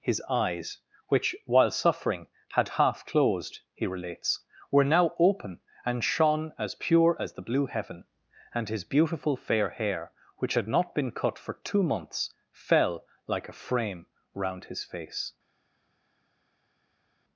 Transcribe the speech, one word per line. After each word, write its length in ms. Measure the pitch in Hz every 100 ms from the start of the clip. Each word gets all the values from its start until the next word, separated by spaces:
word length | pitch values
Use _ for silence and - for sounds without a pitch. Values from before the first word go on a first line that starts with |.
"His 180 | - 110 -
eyes, 520 | 127 104 87 82 - _ _ _
which 260 | 135 - -
while 240 | - 127 113
suffering 560 | - 175 - 120 90 87 _ _
had 260 | - 113 -
half 260 | 143 -
closed," 540 | - 156 131 92 - - _
he 140 | _
relates, 540 | 104 92 87 82 - - _ - -
"were 120 | 143
now 280 | 139 165 175 -
open, 400 | 175 196 98 90 _ -
and 180 | 123 123
shone 500 | - - 156 156 156 -
as 160 | 107
pure 420 | - - 165 165 -
as 140 | 98
the 80 | -
blue 240 | 95 131 139
heaven, 380 | 117 - 87 - _ _ _ -
and 160 | 120 113
his 160 | 110
beautiful 540 | - 135 160 165 151 135
fair 320 | - 110 101
hair, 420 | - 107 90 82 _ _ _
which 180 | 127
had 160 | 120 104
not 260 | 139 180
been 180 | - 131
cut 280 | - 120 -
for 160 | - -
two 180 | - 202
months, 500 | 170 104 78 - - _ _
fell 560 | - - 160 107 85 _ _
like 240 | - 98 -
a 80 | -
frame 480 | - 123 110 90 85 _ _
round 300 | 98 95 92
his 180 | - 95
face." 500 | - 87 80 - - _ _ _ _ _ _ _ _ _ _ _ _ _ _ _ _ _ _ _ _